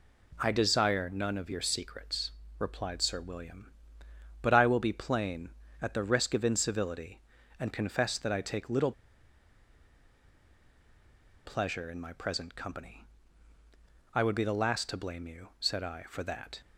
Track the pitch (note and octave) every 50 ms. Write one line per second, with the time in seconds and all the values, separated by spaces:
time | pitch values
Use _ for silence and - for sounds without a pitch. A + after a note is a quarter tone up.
0 | - - - _ - - - - - A2+ A2 A#2 A2 G2+ - B2 G#2+ G#2 G2+ F#2+
1 | F2+ F2+ F#2+ G2 G2+ G2+ G2+ G2 F2+ F#2 F#2+ E2+ - - - - - - - -
2 | - - - - - - - - - - - - G#2 F#2+ - - G#2+ F#2 F2 E2+
3 | - - - F2 E2+ F2+ F2+ F2 E2+ E2 E2 F#2 A2 - - - - - - -
4 | - - - - - - - - - A#2 A#2+ A#2+ A#2+ A#2+ B2 A#2+ A2 A2+ G2+ -
5 | - - C3 A2+ G#2 F#2+ F2 E2 E2+ F2+ - - - - - - - A2+ - A2+
6 | G2+ G2 A#2+ B2+ - - - A2+ A2 A#2 A2+ - - A#2+ G#2 G#2+ G2+ F2 E2+ E2+
7 | E2 E2+ G2 - - _ - - - - - - C3+ G#2+ - - G#2+ G2 - -
8 | B2 - - - - A2 G#2 G2 F#2+ - - G#2+ - - A#2+ C3 D#3 C3+ A2+ -
9 | - - - _ - - - - _ - - - - _ - - - - - -
10 | - - _ _ _ - - - _ - - _ _ - _ - _ - - -
11 | - - - _ _ - - - _ - - - G#2 F#2 - F#2 E2+ E2 E2+ F2
12 | E2+ E2 E2+ - - G#2 F2+ - F2 E2+ - - - G2 E2 - - - - -
13 | - - - - - - _ - - - - - - - - - - - - -
14 | _ _ - A#2+ A2+ A2+ G#2 A#2 G#2+ G#2 G#2 G#2 A2 A2+ A#2 - - - - F#2
15 | F#2+ F2+ F2 F2 E2+ E2 E2 E2+ F#2 - - _ - - - F#2+ F2+ F2 E2 E2
16 | - - - - F2 F#2 E2 D2+ - - - - - - -